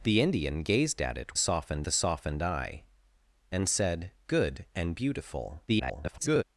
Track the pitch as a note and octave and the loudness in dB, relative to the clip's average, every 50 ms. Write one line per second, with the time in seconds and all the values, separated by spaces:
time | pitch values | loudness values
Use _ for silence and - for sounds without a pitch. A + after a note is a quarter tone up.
0 | - A#2 G#2+ G#2+ C3 F#3 D#3+ F#2+ D2 C#2 C#2+ D#2+ D#2+ - G2 B2 D3+ D3+ - - | 4 4 4 6 4 4 2 0 0 0 -2 -2 2 2 2 2 2 0 0 -2
1 | C#2+ B1+ A#1+ B1+ B1 - - - - - F2+ E2 - - D2+ D2 D2+ - - - | -2 -4 -4 -6 -8 -6 -4 -2 0 0 0 0 0 -2 -4 -2 -2 -2 0 0
2 | - F2+ E2 D2+ - D#2 D2 D2+ E2 F2+ F2 C#2+ B1+ - - D2+ - _ _ _ | 0 0 0 -2 -2 -4 -2 -2 -2 -2 -2 -4 -4 -6 -10 -14 -18 _ _ _
3 | _ _ _ _ _ _ _ _ _ _ F#2 F#2 G2 F2 - - G2+ F2+ E2+ E2 | _ _ _ _ _ _ _ _ _ _ -2 0 0 0 2 2 2 0 0 -2
4 | E2+ F#2+ _ _ _ - D#3+ E3 A2 D2 C2+ C2+ F2 _ _ F#2+ E2+ E2+ E2 - | -6 -12 _ _ _ -2 2 2 2 0 -2 -6 -14 _ _ -2 -2 -2 -2 -2
5 | B2 C#3 C#3 - - - - C#2 A1+ G1+ - - _ - A2+ G#2+ - - - - | -2 -2 -4 -4 -8 -8 -8 -8 -8 -8 -10 -12 _ 2 2 2 2 0 -6 -6
6 | - - - - - D3 D#3 - - _ _ | -8 -8 -6 -2 0 4 4 4 2 _ _